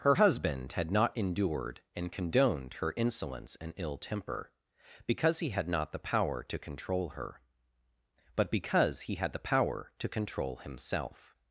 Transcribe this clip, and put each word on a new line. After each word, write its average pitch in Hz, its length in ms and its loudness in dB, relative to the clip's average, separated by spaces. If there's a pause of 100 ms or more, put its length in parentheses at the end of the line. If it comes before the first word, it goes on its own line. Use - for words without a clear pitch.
Her 143 140 6
husband 82 600 4
had 82 200 -2
not 107 260 4
endured 85 640 0 (140)
and 87 160 -4
condoned 85 640 2
her 80 200 -2
insolence 76 600 -2
and 82 220 -8
ill 76 200 -2
temper - 540 -6 (560)
because 156 320 2
he 156 100 -2
had 95 180 -2
not 80 240 0
the - 60 -8
power 78 460 0
to - 160 -6
control 87 500 -4
her: 58 320 -10 (960)
but 104 160 2
because 104 500 2
he - 140 -4
had 82 180 -2
the - 60 -6
power 76 580 0
to - 100 -4
control 80 500 -4
himself. - 800 -4 (160)